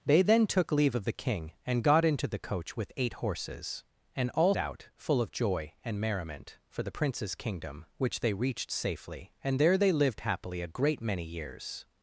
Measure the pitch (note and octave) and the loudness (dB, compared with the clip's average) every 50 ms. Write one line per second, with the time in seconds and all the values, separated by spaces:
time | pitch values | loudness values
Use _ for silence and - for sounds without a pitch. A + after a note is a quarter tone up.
0 | _ C#3+ C#3+ F3 F#3 F3 A3 A#3 A3+ - - F#3+ E3+ - D3+ D3 D3+ C#3 A2+ A#2+ | _ 6 4 6 6 6 6 6 4 4 2 0 2 2 2 4 4 4 2 2
1 | F#2+ A#2 - - - C3+ A2 E2+ D#2+ E2 - _ _ C3 B2 B2 A2+ C#3+ D3 E3 | -2 -2 -4 -2 -2 -2 -2 0 -4 -8 -10 _ _ 0 0 2 4 6 6 6
2 | D#3+ D#3+ D3+ C#3+ - A#2 - - - - G#2 F2+ E2+ - - A#2+ G#2 - - - | 6 4 2 2 -2 -2 -4 -6 -4 -4 -4 -4 -4 -4 -6 -6 -6 -6 -4 -4
3 | B2+ A#2+ - - - G#2+ F2 - - - - - - - - - _ _ _ _ | -4 -4 -4 -2 -2 -2 -2 -2 -6 -8 -8 -8 -8 -8 -10 -10 _ _ _ _
4 | _ _ _ C#3 B2+ B2 - D#3 E3 F#3+ G3 - D#2+ C#2+ C2+ - - - _ _ | _ _ _ -4 -4 -2 2 2 4 4 4 2 0 -2 -6 -8 -16 -20 _ _
5 | - - D3 B2 A2+ - - - A#2+ G#2 F#2 E2 D#2 D#2 _ _ _ A#2 G#2+ G2+ | -2 0 2 2 2 0 -2 -2 0 2 2 0 -2 -6 _ _ _ -6 -4 -2
6 | G#2+ A2 G#2 F#2+ E2+ D#2+ D2+ C#2+ - - - _ _ _ - - G#2+ G2 - - | -2 0 -2 -2 -4 -6 -8 -10 -12 -18 -20 _ _ _ -8 -6 -6 -6 -4 -2
7 | D3+ C#3+ - - A2 F#2+ - - - A2 G2 E2+ E2 D2 C#2+ D2+ D#2+ _ _ _ | -2 -2 -2 -4 -6 -6 -6 -6 -6 -6 -6 -4 -6 -8 -10 -12 -14 _ _ _
8 | C3+ A#2+ - - - A2+ G2+ F#2+ A#2+ C3+ B2+ - - - - - - G#2 E2+ - | -2 -2 -2 0 -2 -2 0 0 -2 -2 -2 -4 -8 -8 -6 -4 -2 -4 -4 -4
9 | - - D#2+ D2 F#2 - _ _ - C#3 C3+ C3 D3 E3+ F#3+ F#3 G3+ G3 E3+ D3 | -8 -10 -10 -10 -10 -16 _ _ -2 -2 2 4 4 4 4 4 4 2 4 4
10 | C#3+ C3+ A2+ - - A#2 F#2+ - - F#2 F2+ F2 E2+ E2+ - - C3 D3+ D3+ - | 2 2 2 -2 -2 -2 -2 -2 -4 -6 -4 -4 -6 -6 -2 0 0 0 0 0
11 | A2+ A2 G2 F2+ E2+ E2 E2 E2 D2+ C2 B1+ - - - - - - _ _ _ | -2 -2 -2 -2 -2 -4 -6 -6 -6 -6 -8 -12 -12 -12 -12 -12 -16 _ _ _